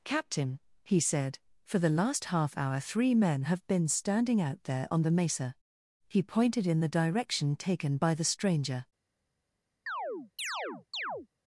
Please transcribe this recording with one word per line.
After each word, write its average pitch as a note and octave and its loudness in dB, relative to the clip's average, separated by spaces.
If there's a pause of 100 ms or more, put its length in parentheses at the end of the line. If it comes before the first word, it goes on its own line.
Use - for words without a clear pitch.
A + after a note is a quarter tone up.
"Captain," C#3+ -2 (240)
he F#3+ 4
said, C#3 0 (260)
"for - -2
the E3+ 4
last F#3+ 0
half D#3 0
hour C3+ -2
three B3 0
men E3+ 4
have F3+ -2
been F3 2
standing A3 0
out C#3+ -4
there C3 -4
on D#3+ 2
the D#3+ 2
mesa." D#3 0 (520)
He G3 2
pointed A#3 0
in D#3+ 2
the E3 2
direction E3 0
taken D3+ -2
by E3 2
the D#3+ -2
stranger. C3+ -2 (2750)